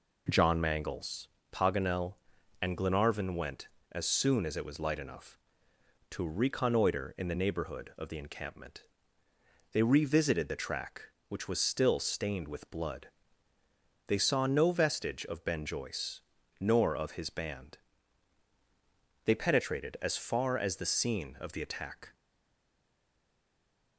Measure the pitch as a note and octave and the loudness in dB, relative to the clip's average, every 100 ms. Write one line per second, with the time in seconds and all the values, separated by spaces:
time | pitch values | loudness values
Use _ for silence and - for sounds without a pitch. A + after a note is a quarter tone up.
0 | _ _ - - E2 E2 E2 D#2 D2+ C2+ | _ _ 0 4 6 6 2 0 -2 -6
1 | - - - _ _ - F#2 G2 F#2+ F2+ | -8 -12 -14 _ _ 0 2 2 0 0
2 | F2+ - _ _ _ - F2+ F2 F#2 F#2+ | -2 -6 _ _ _ -6 -4 0 2 4
3 | A2+ G#2 F#2+ F2 D2+ C2+ - _ _ F2 | 4 2 -2 -2 -4 -6 -16 _ _ -6
4 | - - C3+ B2+ D#2+ D#2+ D2+ D2+ D#2 D2 | -2 0 2 2 0 -4 -6 -4 -2 -2
5 | C#2 C2 - - _ _ _ _ _ _ | -6 -12 -18 -20 _ _ _ _ _ _
6 | _ - E2 E2 C3+ - B2 A#2 G2 D2+ | _ -4 -4 0 0 2 2 6 6 4
7 | C#2 - F2+ F2 G2 F2 E2 C2 - - | -6 -6 -2 2 2 0 -4 -6 -10 -12
8 | E2 D#2 D2 - C#2+ B1+ C2 - _ _ | -8 -8 -10 -8 -8 -10 -18 -18 _ _
9 | _ _ _ _ _ _ _ A2 A2+ C#3+ | _ _ _ _ _ _ _ 2 6 4
10 | C#3+ D3+ D3+ F2 D2+ D#2 - C#2 - - | 6 4 4 0 0 -4 -4 -4 -6 -12
11 | - _ _ G2+ - F2+ - - C3 D2 | -18 _ _ -8 -4 -2 -2 2 4 4
12 | - - G#2 G2 D2+ D2 - E2 D#2+ C2 | 0 -2 -2 -2 -4 -8 -8 -4 -4 -6
13 | - _ _ _ _ _ _ _ _ _ | -14 _ _ _ _ _ _ _ _ _
14 | - G2+ - C3+ C3 C#3 E3+ F3 D#3 - | -2 2 2 2 2 4 4 4 2 2
15 | D2+ C#2 - E2+ - E2 D2+ D#2 C2 - | -4 -6 -8 -4 -2 -2 -2 -6 -6 -8
16 | - - _ _ _ _ G2 A#2 F#2 D#2 | -8 -10 _ _ _ _ 4 6 4 2
17 | D#2 - D#2+ - D#2+ C2+ - - _ _ | -4 -6 -6 -6 -6 -8 -14 -20 _ _
18 | _ _ _ _ _ _ _ _ _ _ | _ _ _ _ _ _ _ _ _ _
19 | _ _ - A2+ - C#3+ - C#2+ C2+ - | _ _ 2 2 4 2 0 -6 -6 -6
20 | F2 - - A#2+ C3 B2+ G2+ F2 F2+ - | -4 -4 -2 -2 0 0 -2 -2 -2 0
21 | A#2+ G#2+ C#2+ - E2+ - D2+ - D2 - | 0 -2 -4 -8 -8 -6 -6 -6 -8 -10
22 | - _ _ _ _ _ _ _ _ _ | -18 _ _ _ _ _ _ _ _ _
23 | _ _ _ _ _ _ _ _ _ | _ _ _ _ _ _ _ _ _